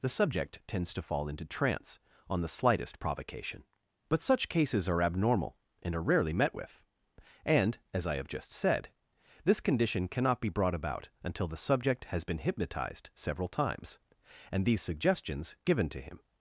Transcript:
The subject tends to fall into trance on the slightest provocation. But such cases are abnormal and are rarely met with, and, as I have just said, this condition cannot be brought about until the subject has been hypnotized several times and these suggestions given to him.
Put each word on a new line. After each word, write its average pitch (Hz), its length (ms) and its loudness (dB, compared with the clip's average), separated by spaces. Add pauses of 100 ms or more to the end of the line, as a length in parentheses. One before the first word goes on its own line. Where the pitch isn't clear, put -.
The 131 80 -2
subject 123 580 0
tends 90 280 -2
to 92 60 -4
fall 73 260 -2
into 73 180 -6
trance - 540 -2 (300)
on 90 120 2
the 82 60 0
slightest - 520 2
provocation. - 640 -6 (460)
But 160 140 0
such - 260 2
cases 120 400 2
are 85 140 4
abnormal 92 540 2 (260)
and 85 120 -2
are 82 80 -2
rarely 104 300 2
met 104 220 0
with, - 300 -12 (600)
and, 117 340 2 (140)
as 87 140 -2
I 76 100 0
have 69 120 -6
just - 240 -8
said, - 360 0 (560)
this 202 160 4
condition 110 480 2
cannot 127 320 0
be 110 80 0
brought 90 260 2
about 73 340 -4 (140)
until 90 240 -2
the 80 100 -4
subject 131 480 0
has 85 200 -2
been 85 140 -2
hypnotized - 760 -4
several 90 340 -4
times - 500 -4 (520)
and 95 140 0
these 110 160 4
suggestions 82 760 -2 (100)
given 117 240 2
to 67 120 -8
him. - 180 -14 (220)